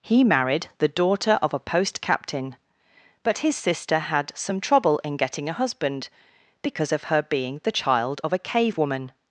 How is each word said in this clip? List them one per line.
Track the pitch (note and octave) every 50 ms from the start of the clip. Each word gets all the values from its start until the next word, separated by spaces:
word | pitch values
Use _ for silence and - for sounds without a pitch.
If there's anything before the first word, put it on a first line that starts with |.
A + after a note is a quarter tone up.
| _
He | - A3 B3 C4+
married | A3 D#3 C3+ B2+ C3 C#3 E3 - - _ _
the | D3
daughter | D3 - - F3+ F#3 G3+ G3 - A3 G#3+ - -
of | D#3 -
a | C3+
post | _ - - F3 G3 - - -
captain; | - - F3 - - - - C#3 C3 C3 B2+ _ _ _ _ _ _ _ _ - _ _ _ _
but | _ A3+ G3+ -
his | - D#4 C#4+
sister | - - F3+ E3+ - - - D#3+ D#3+
had | D#3 D#3 D#3+ C#3+ C#3+ - -
some | - - - G3 F#3+
trouble | - - C#4+ C#4 A3 E3 D3+ - -
in | D3+ C#3+
getting | C#3 C#3 B2+ - - C#3+
a | D3+ E3
husband, | - B3+ A#3+ - _ D#3 C#3 C#3 C3+ B2+ - _ _ _ _ _ _ _ _ _ _
because | - D4 _ - D#3 -
of | D#3+ D3 -
her | - D#3+ D3+
being | D3+ _ D3+ C3+ B2+ B2+ C#3 D3+ -
the | A3
child | - - - C#3 C3 A#2+ A2+ C3 C#3+ -
of | - D#3
a | F3 F#3
cave | - - - A#3 A#3 A3+ G3+
woman. | E3 D3+ C#3+ C3+ C3 C3 B2+ _ _ _ _